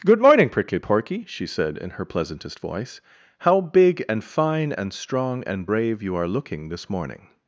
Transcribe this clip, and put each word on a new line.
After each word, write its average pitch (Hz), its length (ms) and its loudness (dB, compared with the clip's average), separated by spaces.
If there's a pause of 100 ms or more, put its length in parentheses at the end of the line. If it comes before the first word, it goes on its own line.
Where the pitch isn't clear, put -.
"Good 208 160 6
morning, 247 300 6
Prickly 98 320 -2
Porky," 117 480 0
she - 220 -8
said 78 320 -4
in 90 180 -10
her 95 80 -6
pleasantest 78 540 -6
voice. 87 420 -10 (380)
"How 190 240 4
big 180 480 4
and 110 120 0
fine 156 500 -2
and 98 200 -6
strong 127 520 -4
and 95 220 -6
brave 110 380 0
you 92 140 -4
are 87 100 0
looking 85 420 -6
this 85 220 -10
morning!" 82 380 -8 (200)